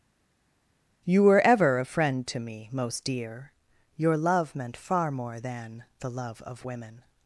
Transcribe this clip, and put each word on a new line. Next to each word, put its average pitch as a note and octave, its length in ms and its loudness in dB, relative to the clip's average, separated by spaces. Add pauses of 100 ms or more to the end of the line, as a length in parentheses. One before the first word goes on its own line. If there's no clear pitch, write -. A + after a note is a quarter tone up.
(1040)
You F#3 180 4
were G3 180 8
ever F3 360 6
a B2+ 60 -2
friend C3 440 -2
to B2 120 -6
me A2 320 -12
most B2+ 320 -4
dear, B2 480 -8 (460)
Your D#3+ 180 2
love E3 400 0
meant A#2+ 220 -8
far E3+ 340 -2
more A#2+ 260 -8
than A#2 460 -10 (160)
the C3+ 80 -8
love A#2+ 380 -8
of B2+ 200 -14
women! A#2+ 380 -12 (240)